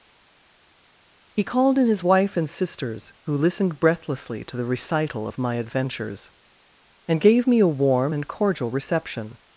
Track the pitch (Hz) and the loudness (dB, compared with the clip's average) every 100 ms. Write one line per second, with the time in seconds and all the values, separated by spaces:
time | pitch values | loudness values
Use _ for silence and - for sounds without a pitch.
0 | _ _ _ _ _ _ _ _ _ _ | _ _ _ _ _ _ _ _ _ _
1 | _ _ _ - 196 247 269 269 240 208 | _ _ _ -4 -2 2 2 4 4 2
2 | 175 190 196 175 156 - 180 - 123 110 | 4 4 2 -2 -4 -2 -4 -4 -8 -8
3 | - - - 143 160 - 190 151 160 170 | -12 -12 -4 0 0 2 -2 2 2 2
4 | - 131 - 110 110 120 123 123 - 156 | -6 -8 -8 -10 -8 -6 -4 -4 -2 -2
5 | 156 113 110 123 127 120 117 131 131 - | -2 -4 -6 -4 -4 -4 -4 -4 -4 -6
6 | 107 101 - _ _ _ _ _ _ _ | -8 -10 -14 _ _ _ _ _ _ _
7 | - 160 208 233 247 240 185 135 139 127 | -2 4 6 6 4 4 4 4 2 2
8 | 139 151 143 - 208 175 120 131 - 165 | 0 -2 -6 -2 -2 0 -4 -4 -2 -4
9 | - - 107 127 _ | -4 -10 -10 -16 _